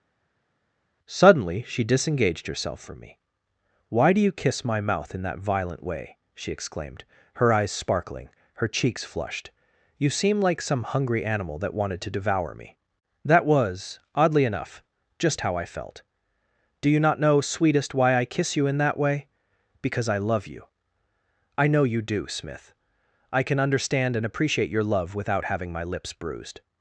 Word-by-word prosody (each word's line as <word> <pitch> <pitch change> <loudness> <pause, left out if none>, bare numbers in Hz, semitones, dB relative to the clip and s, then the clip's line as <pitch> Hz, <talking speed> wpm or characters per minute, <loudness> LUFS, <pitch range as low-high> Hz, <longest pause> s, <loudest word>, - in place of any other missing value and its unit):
Suddenly 120 - +6
she 120 - -3
disengaged 130 - +1
herself - - -5
from - - -16
me. - - -21 0.7
"Why 120 - +5
do 210 - +3
you 200 -1 +4
kiss 135 -4 -2
my 110 -3 -1
mouth 100 -7 -3
in 95 - -7
that 90 -2 -6
violent 95 -4 -3
way?" - - -8 0.2
she - - -8
exclaimed, 70 -4 -9 0.3
her 120 -1 +4
eyes 105 -3 +2
sparkling, 65 -1 -4 0.3
her - - -1
cheeks - - -1
flushed. - - -8 0.5
"You 145 +1 +2
seem 205 +8 +2
like 180 -4 +1
some 135 -6 -2
hungry 125 -4 -1
animal 95 -9 -3
that - - -5
wanted 100 -4 -3
to 105 - -6
devour 95 -4 -2
me." - - -19 0.5
That 165 +1 +6
was, 115 -11 +1 0.2
oddly 150 -2 +5
enough, 100 -7 -6 0.4
just - - +1
how - - -1
I - - -4
felt. - - -13 0.8
"Do 145 - +2
you 150 0 +5
not 155 -1 +3
know, 150 -2 +5
sweetest, 145 -1 +1
why 130 -1 +4
I 125 0 +2
kiss 175 +7 -2
you 145 -2 +2
in 140 +1 0
that 145 -1 +1
way? 145 -1 0 0.5
Because 125 -3 -2
I 105 -1 +1
love 105 0 -1
you." - - -16 0.9
"I 145 +1 +5
know 150 -1 +4
you 115 -3 0
do, 105 -1 -4
Smith. - - -10 0.6
I 130 +1 +2
can 140 -2 0
understand 135 -2 +1
and 110 +1 -1
appreciate 150 +7 0
your 110 0 0
love 100 -3 -2
without 100 -2 -2
having 90 -3 -4
my 85 0 -6
lips 90 +1 -7
bruised." - - -11
120 Hz, 170 wpm, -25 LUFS, 100-145 Hz, 0.9 s, Suddenly